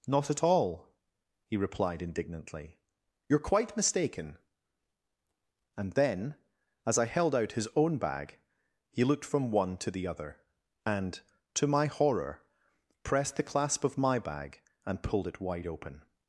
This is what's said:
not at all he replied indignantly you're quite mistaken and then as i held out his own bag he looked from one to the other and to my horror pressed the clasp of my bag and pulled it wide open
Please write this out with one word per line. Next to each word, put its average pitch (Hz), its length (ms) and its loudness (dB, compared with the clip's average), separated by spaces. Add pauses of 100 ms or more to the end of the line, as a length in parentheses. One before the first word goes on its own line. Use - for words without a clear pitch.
not 143 220 2
at 147 140 0
all 151 460 2 (560)
he 110 120 -2
replied 92 440 0
indignantly 82 800 -6 (480)
you're 147 120 4
quite 220 360 0
mistaken 123 600 -2 (1400)
and 98 180 -6
then 131 420 0 (500)
as 113 120 2
i 117 80 4
held 156 300 2
out 113 160 0
his 110 240 -2
own 151 220 2
bag 71 400 -4 (540)
he 123 120 2
looked 143 220 2
from 131 260 0
one 92 260 2
to - 140 -4
the 90 160 -4
other 76 340 -8 (440)
and 98 340 -2 (340)
to 147 140 2
my 143 180 2
horror 113 560 0 (640)
pressed 139 320 0
the 147 80 0
clasp - 400 0
of 139 140 0
my 131 200 4
bag 73 440 -8 (240)
and 92 180 -2
pulled 92 240 0
it - 120 -10
wide 87 280 -4
open 73 340 -10 (260)